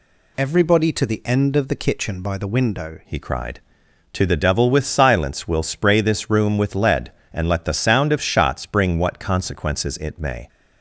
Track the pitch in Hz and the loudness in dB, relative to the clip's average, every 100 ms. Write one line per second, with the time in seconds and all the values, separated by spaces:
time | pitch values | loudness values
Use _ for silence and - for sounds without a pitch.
0 | _ _ _ - 135 170 165 165 160 151 | _ _ _ -6 0 2 4 4 2 0
1 | 110 110 - 127 139 143 135 131 - 107 | -2 -2 0 2 2 0 -2 -2 -2 -2
2 | - 92 95 98 98 120 127 92 80 80 | -4 -6 -4 -4 -2 0 0 -2 -8 -12
3 | _ 71 - 64 60 - _ _ _ _ | _ -10 -6 -6 -6 -12 _ _ _ _
4 | _ - 95 82 92 95 123 139 131 - | _ -2 0 4 2 4 4 2 0 4
5 | 131 104 71 - - 80 80 - 104 107 | 4 4 0 -6 -4 -2 -2 0 2 4
6 | 107 107 - 107 104 104 104 95 110 69 | 2 -2 0 0 2 0 -2 0 0 0
7 | 62 _ _ - 82 85 - 78 - 120 | -4 _ _ -4 0 0 -2 -2 2 2
8 | 147 147 - - 73 64 - 104 92 85 | 2 -2 0 0 0 -2 -2 0 2 2
9 | 87 - - 92 - - 78 71 73 - | -2 -4 -2 -2 -2 -6 -4 -4 -6 -6
10 | 78 - 73 58 58 _ _ _ | -10 -6 -8 -8 -14 _ _ _